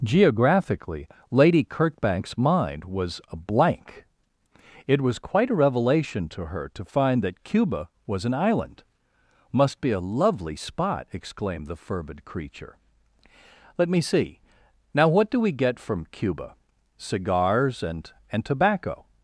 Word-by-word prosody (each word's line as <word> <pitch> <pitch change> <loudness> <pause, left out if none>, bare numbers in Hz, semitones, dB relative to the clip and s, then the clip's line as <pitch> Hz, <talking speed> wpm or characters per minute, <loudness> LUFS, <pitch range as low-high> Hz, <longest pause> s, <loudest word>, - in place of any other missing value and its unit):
Geographically, 125 - +3 0.2
Lady 145 +5 +7
Kirkbank's 160 +1 -2
mind 75 +4 +1
was 90 -2 -5
a - - -10
blank. 85 +6 0 0.8
It 140 +1 +4
was 125 -3 0
quite 220 +8 +1
a - - +2
revelation 130 - +2
to - - -10
her - - -8
to - - -11
find 135 -4 +1
that 90 -1 -5
Cuba 220 +2 0 0.2
was 100 0 -4
an 120 - 0
island. 205 +10 -1 0.7
must 135 +1 +2
be 135 - 0
a 100 - 0
lovely 95 - -1
spot!' - - -4
exclaimed 85 -7 -8
the 85 - -9
fervid 80 -2 -9
creature. 75 -5 -12 1.0
'Let 175 0 +2
me 180 -1 +3
see, 160 - 0 0.5
now, 155 +3 +6
what 205 +6 +4
do 255 - +1
we 220 -3 +2
get 125 -4 0
from 85 -1 -6
Cuba? - - -6 0.4
cigars 100 +6 0
and 80 -1 -7 0.2
and 110 +2 -2
tobacco. 185 +7 0
125 Hz, 135 wpm, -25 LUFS, -, 1.0 s, Lady